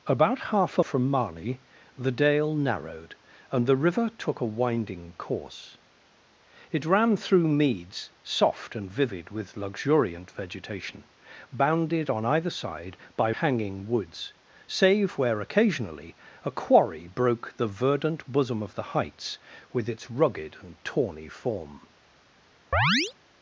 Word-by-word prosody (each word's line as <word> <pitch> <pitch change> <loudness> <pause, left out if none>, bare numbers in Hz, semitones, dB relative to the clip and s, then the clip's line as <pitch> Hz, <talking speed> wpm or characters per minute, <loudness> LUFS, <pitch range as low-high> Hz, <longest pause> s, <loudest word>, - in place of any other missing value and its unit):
About 255 - +3
half 195 -4 +2
a - - +8
from 135 -5 +1
Marney, 120 -1 -2 0.4
the 130 0 -1
dale 150 +3 +3
narrowed, 90 - -3 0.3
and 125 -2 +1
the 135 -1 +6
river 175 - +2
took 190 -11 -5
a 120 - 0
winding 110 -7 -3
course. - - -8 0.9
It - - -2
ran 210 +4 +5
through 175 -4 +4
meads, 130 - 0
soft - - 0
and 100 -4 -6
vivid 95 - -2
with 105 -2 -9
luxuriant 100 - 0
vegetation, 95 -3 -9 0.4
bounded 160 +1 +1
on 110 -4 -1
either 160 +7 +2
side 85 - -8 0.2
by 110 - +2
hanging 110 -8 -1
woods, 100 -10 -3 0.3
save 195 0 +4
where 120 -5 +1
occasionally 145 - 0 0.3
a - - -3
quarry 80 +2 +4
broke 120 +4 0
the 120 -3 0
verdant 140 +8 -1
bosom 125 -4 +1
of 100 - -9
the - - -7
heights - - -3 0.3
with 120 -2 -2
its 115 +1 -7
rugged 125 - 0
and - - -18
tawny 80 -1 -3
form. 75 0 -7
125 Hz, 130 wpm, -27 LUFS, 100-150 Hz, 0.9 s, a